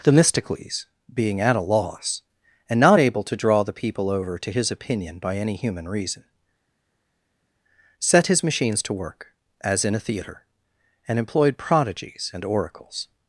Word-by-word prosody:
Themistocles, 155 +3 +3 0.3
being 105 -4 -1
at 125 +5 +4
a 115 - 0
loss, 105 +1 -1 0.4
and 115 0 +1
not 200 +10 +9
able 120 -8 +3
to - - -4
draw 105 -2 +3
the 105 - -7
people 100 -2 -4
over 95 -3 -3
to - - -7
his 125 -2 0
opinion 90 - -6
by 95 +1 -5
any 105 0 -3
human 90 -4 -6
reason, 100 -3 -5 1.8
set 175 -1 +6
his 185 -2 +4
machines 125 -9 +1
to - - -5
work, 95 -2 -10 0.3
as 100 +2 +1
in 105 - 0
a 110 - 0
theater, 100 -4 -8 0.6
and 115 0 -1
employed 140 +4 +2
prodigies - - -1
and - - -11
oracles. - - -5
110 Hz, 155 wpm, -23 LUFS, 100-125 Hz, 1.8 s, not